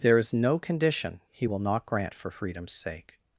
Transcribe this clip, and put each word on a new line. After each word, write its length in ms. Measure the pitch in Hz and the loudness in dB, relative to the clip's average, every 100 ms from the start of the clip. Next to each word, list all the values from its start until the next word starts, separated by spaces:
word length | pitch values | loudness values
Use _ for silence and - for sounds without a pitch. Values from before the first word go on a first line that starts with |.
There 160 | 120 117 | 6 6
is 160 | 113 | 4
no 240 | 120 120 160 | 2 2 0
condition 640 | - 165 160 151 87 87 _ | -2 0 0 0 -6 -10 _
he 160 | - | -4
will 160 | 120 101 | -2 0
not 280 | 101 104 - | 0 -2 -2
grant 280 | 107 92 | -2 -2
for 160 | - 90 | -8 -12
freedom's 440 | - 95 87 87 | -8 -8 -6 -6
sake. 480 | - - 82 - _ _ | -4 -6 -10 -18 _ _